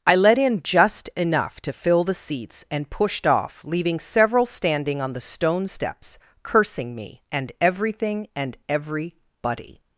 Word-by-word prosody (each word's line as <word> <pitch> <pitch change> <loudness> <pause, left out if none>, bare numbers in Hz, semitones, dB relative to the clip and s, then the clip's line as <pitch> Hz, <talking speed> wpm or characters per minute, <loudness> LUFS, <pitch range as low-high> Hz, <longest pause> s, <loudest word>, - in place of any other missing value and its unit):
I 180 - +8
let 210 +6 +7
in 250 -8 +2
just 185 +6 +4
enough 170 -3 -1
to 140 - -5
fill 175 +4 +2
the 190 +1 -1
seats 135 -10 -3
and 145 -1 -5
pushed 210 -1 0
off, - - +1
leaving 170 +1 -2
several 225 +8 +4
standing 145 -10 -1
on 130 -1 -4
the 125 - -8
stone 170 +9 0
steps 195 - -3 0.2
cursing 140 - +1
me 105 -3 -13
and 135 -4 -4
everything 210 +3 0
and 135 -4 -6
everybody. 150 -4 -6
170 Hz, 150 wpm, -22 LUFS, 145-210 Hz, 0.2 s, I